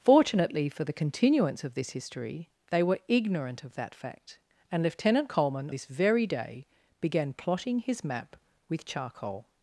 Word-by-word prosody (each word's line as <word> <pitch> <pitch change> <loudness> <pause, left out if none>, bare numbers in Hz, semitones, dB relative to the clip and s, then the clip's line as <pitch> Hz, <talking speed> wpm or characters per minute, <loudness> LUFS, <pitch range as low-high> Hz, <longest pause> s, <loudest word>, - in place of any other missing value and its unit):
Fortunately 200 - +7
for 145 +2 -4
the 150 -1 -4
continuance 240 - +3
of 140 -4 -7
this 130 -1 -4
history, 130 +5 -8 0.2
they 170 0 +4
were 185 +2 +3
ignorant 180 - +1
of 130 -3 -15
that - - -7
fact, - - -13 0.3
and 170 - +1
Lieutenant 220 - +3
Coleman 140 - 0
this 135 -1 -7
very 205 - +3
day 130 - -6 0.3
began 160 -4 0
plotting 185 - -1
his 245 +1 -3
map - - -6 0.3
with - - -4
charcoal. - - -7
170 Hz, 155 wpm, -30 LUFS, 140-225 Hz, 0.3 s, Fortunately